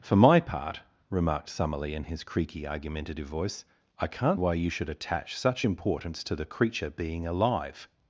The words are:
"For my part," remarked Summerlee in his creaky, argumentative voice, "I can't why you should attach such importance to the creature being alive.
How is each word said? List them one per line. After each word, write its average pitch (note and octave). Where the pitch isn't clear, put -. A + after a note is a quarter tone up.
"For -
my C#3
part," D#2
remarked E2
Summerlee D2+
in D2+
his E2
creaky, D#2
argumentative D2+
voice, D#2+
"I E2+
can't D3
why F2+
you E2+
should D#2+
attach -
such B2+
importance F2
to -
the D#2
creature A2
being E2
alive. F2